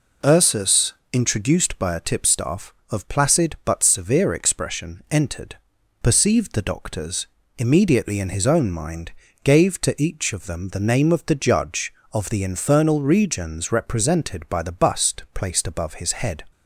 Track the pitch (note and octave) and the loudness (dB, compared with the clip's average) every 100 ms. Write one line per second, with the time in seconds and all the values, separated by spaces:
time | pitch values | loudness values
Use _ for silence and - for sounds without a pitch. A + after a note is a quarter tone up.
0 | _ _ C3+ E3 E3+ A2 F#2+ - - _ | _ _ 4 6 4 0 0 0 0 _
1 | _ B2 A#2 A2 G#2 F3 - - F#2+ E2+ | _ -2 0 -2 0 2 0 -2 -4 -2
2 | - - - - - F2 - _ _ G#2+ | -4 -2 0 0 -2 -8 -12 _ _ -8
3 | - - C#3 - E3 - - G2+ - - | -4 0 2 2 0 -2 -2 2 2 0
4 | F2 C#3+ F3+ E2+ - - D#2+ - E2+ E2+ | 2 2 2 0 -2 -4 -6 -8 -10 -16
5 | - D3 C#3+ - - - _ _ _ _ | -2 0 0 -4 -12 -18 _ _ _ _
6 | A#2+ A2 G3+ A3+ G3+ - F#2+ E2 - F#2 | 2 4 4 2 0 -4 -4 -6 -8 -10
7 | D#2+ F#2 - _ _ - A#2 E3 G#3 A#2+ | -8 -8 -10 _ _ -4 2 4 4 2
8 | - G2+ G2 G2 G2+ E3+ A2+ E2 D#2 E2 | 0 -4 -4 -2 0 2 0 -4 -8 -10
9 | E2 - _ _ - D3 F#3+ - - - | -14 -16 _ _ 4 6 4 2 -4 0
10 | D#3 - - G2 - E2+ F#2+ F#2+ G#2 B2+ | -4 -2 -8 -6 -8 -8 -6 -2 2 4
11 | D3+ E3+ - D3 - F2+ C#2+ - - _ | 4 2 0 0 4 2 0 -6 -8 _
12 | _ A2 G2+ G#2 F#2+ F2+ - D3 D#3 D3+ | _ -6 -4 -4 -4 -4 2 4 4 2
13 | C#3 G3 G3+ - E2 D#2+ - A2+ - A#2 | 4 4 2 -2 -6 -8 -2 -2 -2 -2
14 | A2 F3 - E2+ - F2 E2+ F2 - - | 2 0 -2 -10 -6 -6 -4 0 -2 0
15 | - - - - F#2+ F2 - E2 E2 - | -4 -4 -10 -6 -4 -4 -4 -4 -6 -6
16 | F2 - A#2 D#2 - _ | -8 -4 -4 -6 -14 _